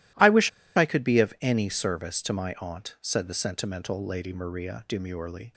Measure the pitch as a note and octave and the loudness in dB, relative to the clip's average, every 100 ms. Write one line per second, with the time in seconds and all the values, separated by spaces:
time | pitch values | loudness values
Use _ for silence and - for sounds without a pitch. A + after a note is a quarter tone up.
0 | _ - G#3 A3 - _ _ F#3 D#3+ D3+ | _ 6 8 8 4 _ _ 2 2 2
1 | B2+ A#2+ G#2+ - C3 A#2 G2+ - G2+ E2+ | 4 4 4 0 0 0 0 -2 -2 -2
2 | E2+ - - G2 F#2 F#2 F2+ E2+ - - | -6 -8 -4 -4 -4 -6 -10 -10 -12 -12
3 | - A2 F#2 F2 G2 F2+ G#2 F#2 - F#2+ | -4 -4 -2 -6 -4 -4 -6 -6 -6 -6
4 | G2 F#2 F2+ F2+ F2+ F2+ F2+ A2+ - G#2 | -4 -6 -6 -8 -6 -6 -8 -10 -6 -6
5 | F#2 F2 E2+ F2 A2+ | -6 -6 -8 -10 -14